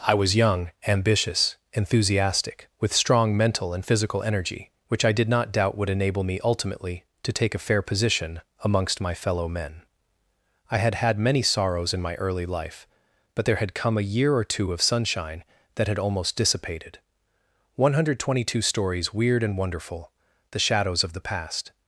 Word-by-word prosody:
I 105 - +4
was 100 -1 +3
young, 95 -7 +3 0.2
ambitious, 100 0 +3 0.2
enthusiastic, 100 -3 +1
with - - -1
strong 115 -4 +4
mental 110 -5 +1
and 90 +2 -6
physical 110 -4 0
energy, 105 -5 -4 0.2
which - - +1
I 110 - +6
did 115 +1 +1
not 120 -2 +1
doubt 95 +1 +1
would 100 -1 -1
enable 95 0 -1
me 95 0 -3
ultimately 95 -6 -3 0.2
to - - -3
take - - 0
a - - -4
fair 105 -2 +1
position 95 -6 0 0.2
amongst 100 -2 +1
my 90 -2 -3
fellow 90 -2 -3
men. 85 -1 -8 0.9
I - - +1
had 115 -2 +2
had 115 +1 +1
many 130 +4 +2
sorrows 90 -6 +2
in 95 - -4
my 85 -1 -5
early 90 -1 -4
life, 85 -3 -8 0.5
but - - -3
there - - +3
had 100 -4 -3
come 115 -2 0
a 100 -1 -2
year 135 +7 +2
or 115 - +1
two 100 -3 -2
of 85 - -4
sunshine 95 -9 +1 0.3
that 110 - -1
had 105 -1 -1
almost 100 -3 -1
dissipated 80 -2 -1 0.8
one 135 +2 +3
hundred 155 -4 +1
twenty 130 -5 -1
two 115 - 0
STORIES 90 -5 0
WEIRD 120 +2 +2
AND 105 -4 -2
WONDERFUL 85 -2 -7 0.4
the - - -5
shadows 95 -4 +3
of 95 -3 -8
the - - -10
past. - - -6
100 Hz, 180 wpm, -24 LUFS, 90-110 Hz, 0.9 s, I